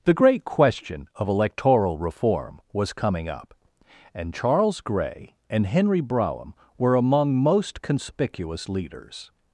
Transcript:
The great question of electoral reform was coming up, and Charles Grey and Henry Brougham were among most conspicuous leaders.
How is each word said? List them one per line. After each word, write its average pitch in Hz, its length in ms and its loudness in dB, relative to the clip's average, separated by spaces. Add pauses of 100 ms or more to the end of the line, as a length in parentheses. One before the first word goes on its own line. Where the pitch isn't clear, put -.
The 170 120 4
great 262 300 4
question - 680 0
of 101 120 -4
electoral 101 720 2
reform 82 600 -2 (120)
was 101 220 -4
coming 85 340 -2
up, - 260 -12 (600)
and 85 200 -8
Charles 180 460 0
Grey - 540 -4 (160)
and 107 160 0
Henry 185 340 2
Brougham 107 540 -4 (240)
were 127 180 2
among 135 400 2
most 156 460 0
conspicuous 101 880 -6
leaders. 78 600 -8 (240)